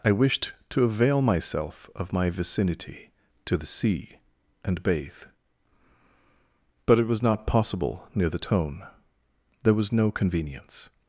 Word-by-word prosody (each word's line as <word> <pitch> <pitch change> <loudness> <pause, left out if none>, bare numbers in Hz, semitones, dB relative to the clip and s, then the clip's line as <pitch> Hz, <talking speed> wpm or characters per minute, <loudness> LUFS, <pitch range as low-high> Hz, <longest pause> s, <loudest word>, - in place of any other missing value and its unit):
I 110 - +5
wished 135 +6 +2 0.2
to 130 - +2
avail 120 +5 +3
myself 100 -11 -1
of 90 - -8
my 90 -1 +1
vicinity 90 0 -1 0.3
to - - +1
the - - -10
sea - - -1 0.4
and 90 -3 -3
bathe; 80 -6 -2 1.6
but 115 - +7
it 115 - +2
was 115 -1 -1
not 110 -2 +1
possible 110 -5 0
near - - +1
the - - -4
tone; 75 -4 -2 0.8
there 110 - +6
was 105 0 0
no 110 -2 +3
convenience. 85 -9 -4
105 Hz, 135 wpm, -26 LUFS, 90-115 Hz, 1.6 s, but